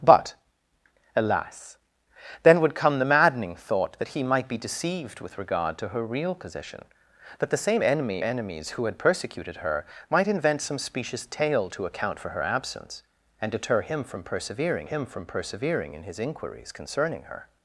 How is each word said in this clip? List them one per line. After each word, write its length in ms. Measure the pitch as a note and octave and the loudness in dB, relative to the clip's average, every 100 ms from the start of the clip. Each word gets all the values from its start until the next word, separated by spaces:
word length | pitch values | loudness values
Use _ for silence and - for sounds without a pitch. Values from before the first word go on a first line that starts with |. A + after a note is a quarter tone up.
But, 300 | - F2 - - _ _ _ _ _ _ _ | 10 8 8 -14 _ _ _ _ _ _ _
alas! 640 | A#2 G#2+ F#2 - - - - _ _ _ - - - | 0 4 2 0 -14 -20 -20 _ _ _ -20 -18 6
then 180 | D#3+ E3+ | 8 10
would 140 | D#3 | 6
come 240 | - D#3 C#3 | 4 2 4
the 80 | |
maddening 500 | C3 D3 E3 B2+ F#2 | 4 6 6 4 -6
thought 440 | E2+ - G2+ F2 - | -8 -2 0 0 -2
that 100 | - | -6
he 140 | D3+ | -2
might 240 | B2+ C3 B2+ | 2 2 0
be 100 | A2+ | -6
deceived 640 | - - E3+ F3+ A#2+ - | -6 -4 -4 -4 -6 -10
with 160 | F2 - | -12 -10
regard 400 | F#2+ F2 E2 E2 | -2 0 0 -4
to 120 | G2+ | -6
her 140 | A#2 | -4
real 300 | A2+ B2+ F3 | -4 -2 -4
position; 520 | F3+ F#3 - - - - _ _ _ - - | -6 -8 -10 -12 -16 -18 _ _ _ -20 -4
that 140 | D3 | 0
the 120 | D3+ | 0
same 200 | - A3+ | 2 4
enemy 420 | A2 D3+ B2+ F#2 | 4 2 0 -2
enemies 520 | G2 B2+ G2+ D#2+ D2+ | -2 -2 -4 -6 -8
who 140 | - | -4
had 120 | A2+ F#2 | -4 2
persecuted 600 | - F3 - - F2 E2 | 2 2 -4 -10 -10 -6
her 280 | F2 D2+ - - - | -2 -2 -4 -20 0
might 180 | D#3+ G3 | 2 2
invent 360 | G3 D3+ D3 | 2 2 2
some 160 | - C#3 | -2 -6
specious 480 | - C3 A#2 A#2+ - | -6 -6 -6 -8 -8
tale 420 | - D3+ C3+ F#2 | -2 2 2 0
to 160 | - | -4
account 340 | F2+ - G#2 D#2 | -6 -2 -4 -4
for 100 | F2+ | -6
her 120 | D#2+ | -4
absence, 600 | D#2 B2 - - G1+ - _ _ _ _ | -2 -2 -4 -12 -14 -18 _ _ _ _
and 120 | A2 | -4
deter 300 | G#2+ - A2+ | -4 0 0
him 220 | - D#3 | 0 -6
from 200 | A#2+ G2+ | -4 -10
persevering 680 | F2 F#2+ - G#2+ E3+ A2+ | -6 -6 -6 -4 -2 -2
him 220 | D2+ D3+ | -4 -6
from 200 | B2 G2 F2 | -6 -10 -6
persevering 680 | F#2+ F2 G#2 C#3 D#3 D2+ | -6 -6 -6 -2 -2 -4
in 100 | D#2 | -10
his 160 | F#2 - | -12 -6
inquiries 540 | B2 D#3 C2+ A1 - | -6 -6 -10 -10 -16
concerning 520 | - - - D#3+ G2 | -14 -8 -4 -2 -4
her. 220 | - - - _ | -12 -16 -16 _